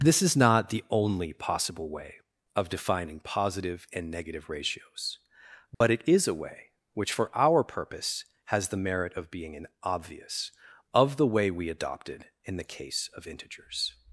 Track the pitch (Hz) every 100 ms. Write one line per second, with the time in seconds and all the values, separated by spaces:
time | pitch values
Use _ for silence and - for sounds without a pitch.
0 | 147 160 185 139 120 113 - 110 - 107
1 | 104 95 82 73 - 85 - 82 80 76
2 | 76 - _ _ _ - 90 95 - 92
3 | 85 78 - 104 101 95 92 87 - 92
4 | 82 85 80 80 76 76 73 - - -
5 | - - _ _ - - _ - 117 110
6 | - 185 143 80 73 - - _ _ -
7 | 101 - 113 - 147 165 120 - 82 -
8 | - - - _ - 107 95 98 95 92
9 | 87 - 82 90 80 76 85 _ 95 90
10 | 80 73 - - - _ - - _ 117
11 | 139 139 139 107 101 87 85 78 69 65
12 | - 67 - _ - 90 - - 69 -
13 | - - 82 76 - - - - - -
14 | _